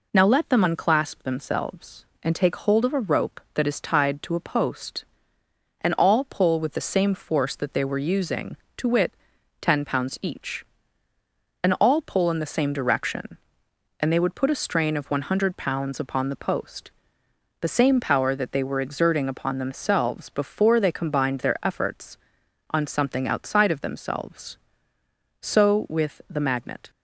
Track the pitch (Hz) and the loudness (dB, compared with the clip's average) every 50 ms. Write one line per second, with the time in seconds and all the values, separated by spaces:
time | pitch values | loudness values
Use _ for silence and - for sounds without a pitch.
0 | _ _ - - 190 196 240 294 330 _ 262 226 190 170 165 - - - 160 151 | _ _ 4 4 6 6 4 4 2 _ 2 4 4 2 0 0 2 2 2 2
1 | 156 - - _ _ 135 127 147 - - - - - - - 170 - - - - | 2 -2 -8 _ _ -6 -6 -6 -4 -4 -2 -2 -2 -6 -10 -12 -20 -20 -20 -20
2 | _ _ _ _ - 170 165 - 190 180 - - - - 208 220 226 254 302 277 | _ _ _ _ -4 -4 0 2 2 0 0 0 0 2 2 4 2 2 0 -2
3 | 220 170 147 123 110 - _ - _ _ _ - 147 147 143 - - - - 151 | 0 2 2 0 0 -2 _ -14 _ _ _ -2 -2 -2 -2 -6 -4 0 2 2
4 | 143 143 143 143 - - 170 170 _ - - 240 170 123 135 - - - _ - | 2 2 0 -4 -6 -6 -6 -6 _ -4 -2 0 0 0 -2 -8 -14 -12 _ -12
5 | - _ _ _ _ _ _ _ _ _ _ _ _ _ _ _ - 175 - - | -14 _ _ _ _ _ _ _ _ _ _ _ _ _ _ _ -2 -2 2 4
6 | 170 190 208 247 277 _ - - 190 170 165 160 160 151 - 143 - - - 190 | 4 4 4 2 0 _ -2 0 2 2 2 0 -2 -4 -4 -6 -8 -2 0 0
7 | 196 202 190 - - - 160 147 127 135 - - 147 143 _ 139 139 135 139 139 | 2 2 0 -4 -4 -2 0 0 0 0 -2 -6 -8 -4 _ -2 -2 0 -2 -2
8 | 139 156 190 196 185 160 131 107 110 - - _ _ _ _ - - 240 240 226 | -2 0 0 -2 -2 -2 -4 -6 -6 -10 -14 _ _ _ _ -4 -2 0 2 2
9 | 180 - _ _ _ _ _ _ _ _ _ _ - - 151 147 143 - - 131 | 0 0 _ _ _ _ _ _ _ _ _ _ 0 0 0 0 0 -2 -2 -2
10 | 127 131 - - - 175 - - - - - - - _ _ _ _ _ _ _ | -2 -2 -6 -6 -6 -8 -8 -8 -12 -12 -12 -12 -14 _ _ _ _ _ _ _
11 | _ _ _ _ _ _ _ _ _ _ _ _ - 190 185 - 196 240 277 320 | _ _ _ _ _ _ _ _ _ _ _ _ 0 0 2 4 4 4 4 2
12 | - - - 190 175 170 165 160 156 - - - 151 143 143 143 127 123 113 113 | -2 -2 0 0 2 2 0 -2 -4 -4 -2 -2 -2 -2 -2 -2 0 0 0 0
13 | - - - - - - 165 _ _ _ _ _ _ _ _ _ _ _ _ _ | -2 -6 -6 -8 -10 -10 -16 _ _ _ _ _ _ _ _ _ _ _ _ _
14 | - 160 165 170 175 180 - - - 269 302 - - - - 165 156 156 156 147 | 0 2 2 2 2 0 0 0 0 0 0 -2 -4 -2 0 0 0 0 -2 -4
15 | 143 - 143 139 139 - 190 190 185 190 180 - - 135 135 135 139 135 139 - | -4 -2 -2 -2 0 -2 -2 0 0 -2 -2 -4 -4 -4 -2 -2 -4 -4 -4 -6
16 | 143 - - 135 131 139 139 _ - - 170 135 - - - - _ - _ _ | -8 -4 -2 -2 -2 -2 -4 _ -2 -2 -2 -2 -4 -8 -16 -18 _ -18 _ _
17 | _ _ _ _ _ _ _ _ _ _ _ _ - 165 - - 247 269 269 254 | _ _ _ _ _ _ _ _ _ _ _ _ -6 -2 2 4 4 4 4 2
18 | - - 151 135 131 131 135 135 135 - - 139 135 135 139 135 135 131 143 - | 2 2 2 2 2 0 0 -2 -4 -2 -2 -2 -2 0 -2 -2 -2 -4 0 2
19 | 170 170 160 151 135 135 127 - - 135 135 131 131 131 135 - - - 202 165 | 2 2 2 2 -2 -2 -6 -4 -6 -4 -4 -2 -4 -6 -8 -6 -2 0 2 2
20 | 123 117 120 - - - _ - 143 - - - 208 226 233 233 202 180 - - | 2 0 -2 -6 -12 -8 _ -6 -6 -6 0 2 4 4 4 4 2 0 0 -2
21 | 170 156 143 139 131 135 135 131 - 131 - - - 190 - - - 95 - _ | -4 0 2 2 2 2 0 0 0 0 -2 0 -2 -4 -2 -2 -4 -4 -4 _
22 | - - - _ _ _ _ _ _ _ _ _ _ _ - 156 151 - - - | -18 -20 -20 _ _ _ _ _ _ _ _ _ _ _ -2 -2 -2 0 0 -2
23 | 143 135 - 131 131 113 - - - - - 208 208 196 160 143 - - - - | -2 0 -2 -4 -2 -2 -4 -4 -6 0 2 2 2 2 0 -2 -4 -8 -8 -8
24 | - - - - - - - - - - - _ _ _ _ _ _ _ _ _ | -6 -6 -6 -6 -6 -10 -14 -16 -18 -18 -18 _ _ _ _ _ _ _ _ _
25 | _ _ _ _ _ _ _ _ - - - 214 208 202 208 214 - - 156 160 | _ _ _ _ _ _ _ _ -12 2 4 4 6 6 4 2 -2 -2 -2 -2
26 | 156 147 - _ - _ 151 151 147 135 127 120 - - - - - - _ _ | -2 -2 -4 _ -20 _ -4 -2 0 0 -2 -2 -4 -10 -14 -14 -16 -20 _ _